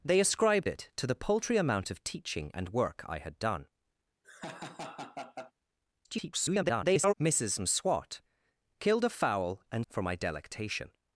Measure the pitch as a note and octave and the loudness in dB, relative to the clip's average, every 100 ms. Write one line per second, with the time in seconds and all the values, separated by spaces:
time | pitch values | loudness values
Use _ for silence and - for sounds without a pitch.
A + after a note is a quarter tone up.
0 | D3 F#3 G3 - A3 G#3 G2+ D2 - - | 4 4 4 4 4 4 0 -6 -10 -6
1 | B2+ B2+ - G#3+ - A3+ D#3+ G2+ F#2 G2 | -2 -2 2 2 4 2 4 2 0 -8
2 | - - - E2+ D2 - F#2 A2+ G#2 - | -6 -8 -6 -6 -6 -6 -2 0 0 -2
3 | - D#2 D#2 D2+ A2+ F2 C#2 _ _ _ | -8 -8 -8 -4 -2 -2 -8 _ _ _
4 | _ _ - - D#3 C#3+ D#3+ - D#3+ - | _ _ -20 -14 -14 -12 -14 -12 -12 -12
5 | C3+ - - - C3 _ _ _ _ _ | -12 -12 -12 -14 -14 _ _ _ _ _
6 | _ - D#3+ - - G3 F3+ A#2 E3 F#3+ | _ -8 -4 -4 0 2 2 2 4 4
7 | G3 G#3 D#3+ - A2+ G2 F2+ - F#3 A#2 | 4 4 2 2 0 -2 0 0 0 -2
8 | - - _ _ _ _ _ _ G3+ A3+ | -2 -16 _ _ _ _ _ _ 2 2
9 | A#3 - C3+ G2+ F2+ G2 _ A2+ A#2 - | 0 0 0 2 -2 -4 _ -6 -4 -2
10 | F#2 F2+ F2+ D2+ - - G#2+ - B1+ _ | -2 -2 -2 -4 -10 -8 -6 -6 -10 _
11 | _ | _